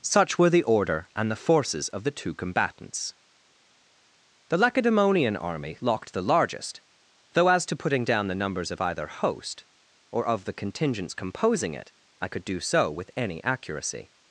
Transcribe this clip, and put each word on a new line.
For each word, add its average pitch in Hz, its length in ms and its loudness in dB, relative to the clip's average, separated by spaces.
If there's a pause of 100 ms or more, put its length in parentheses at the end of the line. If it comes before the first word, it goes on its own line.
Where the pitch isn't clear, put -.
Such - 360 2
were 175 120 6
the 170 140 6
order 92 520 2
and 110 160 0
the 110 40 -2
forces 123 540 2
of 101 140 -8
the 139 80 0
two - 220 -6
combatants. - 800 -4 (1400)
The 170 80 2
Lacedaemonian 202 800 4
army 78 420 -6
locked 117 340 -2
the 95 80 -2
largest; 135 600 0 (520)
though 175 140 4
as 180 200 4
to - 80 -2
putting 139 280 0
down 107 240 2
the 92 80 -2
numbers 92 360 -2
of 87 100 -6
either 82 260 -2
host, - 580 -4 (460)
or 113 160 -2
of 110 180 -2
the 101 80 -6
contingents 104 600 -4
composing 104 600 -2
it, 64 200 -14 (260)
I 92 80 -4
could 95 160 -6
do 92 160 -4
so 113 320 0
with 85 240 -8
any 101 280 -4
accuracy. 73 680 -6 (200)